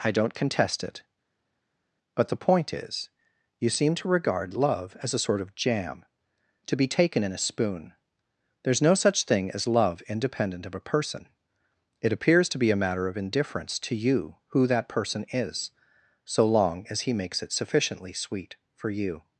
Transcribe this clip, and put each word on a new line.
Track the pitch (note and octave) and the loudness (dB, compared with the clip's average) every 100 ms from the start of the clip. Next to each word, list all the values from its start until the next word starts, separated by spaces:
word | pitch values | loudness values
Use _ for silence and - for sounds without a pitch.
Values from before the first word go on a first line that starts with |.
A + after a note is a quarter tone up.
"I | A2+ | 2
don't | G#2+ A2 | 2 0
contest | - C#3+ - F#2+ - | 0 -2 2 0 0
it. | - - _ _ _ _ _ _ _ _ _ _ _ - | -8 -12 _ _ _ _ _ _ _ _ _ _ _ -2
But | A#2 | 0
the | - | 0
point | - F3+ D3+ | 2 2 2
is, | - - - - _ _ _ _ _ | -8 -8 -12 -12 _ _ _ _ _
you | A#2 | -2
seem | - D3 E3+ | 2 2 2
to | F3+ | 0
regard | F3+ E3+ F#2 F2+ | 2 2 -2 -4
love | G#2 C#3+ F#2+ F#2 - | 0 0 0 -6 -8
as | B2+ | -4
a | B2 | -2
sort | - G2+ | 0 0
of | F#2+ - | -2 -4
jam, | B2+ A2+ F2 E2 _ _ _ _ _ _ - | -2 0 -4 -10 _ _ _ _ _ _ -6
to | C3 | -2
be | C3 | 0
taken | - F3 - | 2 2 2
in | G2+ | -2
a | F#2 | -4
spoon. | - - G#2+ F2+ D#2 _ _ _ _ _ _ _ | -6 -2 -4 -4 -12 _ _ _ _ _ _ _
There's | C3+ B2 | -2 2
no | D3 | 4
such | F#3+ G#3 - | 6 4 2
thing | - G#2 F#2+ | 0 0 0
as | G#2 - | -4 2
love | A#2 G2+ E2+ | 4 2 0
independent | - A2 B2+ - G#2 F2+ F#2 | -6 -4 -4 -2 -4 -4 -8
of | - | -10
a | - | -2
person. | D3+ D3+ - F2 _ _ _ _ _ _ _ | -2 -2 -10 -14 _ _ _ _ _ _ _
It | A2+ | -2
appears | G#2+ - E3+ F3 | 2 4 6 4
to | C3 | 2
be | A2+ | 4
a | G2+ | 4
matter | F#2+ F#2 F#2 | 2 0 -2
of | G2 | -2
indifference | F#2+ C3 C#3+ F2+ D#2+ - | -2 -2 -2 -6 -6 -8
to | - | -4
you | A2+ A#2 C3 D#2 - _ | -2 2 2 0 -14 _
who | C#3 B2+ | 2 4
that | A#2+ - | 2 0
person | A#2 G#2 G#2+ A2 | -4 -2 -6 -4
is, | B2+ G2+ - - _ _ _ _ _ | -4 -4 -6 -12 _ _ _ _ _
so | - - A2 | -4 2 4
long | A2 F#2 E2+ G#2 | 6 4 0 -6
as | G#2+ | -4
he | - | -2
makes | A2 F2+ - | -2 -2 -6
it | F2 | -6
sufficiently | - A#2+ D3+ - F2+ F#2 | -6 0 0 0 -6 -10
sweet | - - G2+ E2+ - _ | -10 -6 -8 -8 -18 _
for | _ A2+ | _ -6
you." | G2+ G2 D#2 _ | -2 -4 -4 _